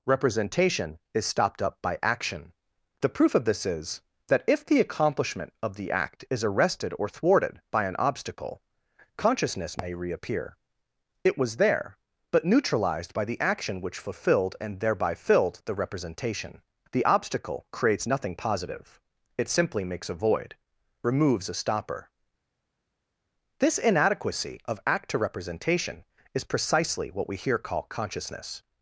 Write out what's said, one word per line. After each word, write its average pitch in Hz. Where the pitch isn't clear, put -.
Representation 110
is 110
stopped -
up -
by 90
action. 95
The 135
proof -
of 143
this 107
is, 82
that 131
if 294
the 285
accomplishment 143
of 104
the 98
act -
is 113
arrested 110
or 104
thwarted -
by 110
an 95
obstacle, -
consciousness 135
may 90
reappear. 87
It 185
was 117
there, 190
but 165
neutralized 107
by 110
the 117
action 131
which 90
fulfilled 101
and 104
thereby 98
filled 110
the 107
representation. 92
The 131
obstacle -
creates 107
nothing 101
positive; -
it 120
simply 139
makes 90
a 90
void, 95
removes 127
a 87
stopper. -
This 311
inadequacy 165
of 110
act 160
to 127
representation 95
is 135
precisely 151
what 92
we 98
here 120
call 80
consciousness. -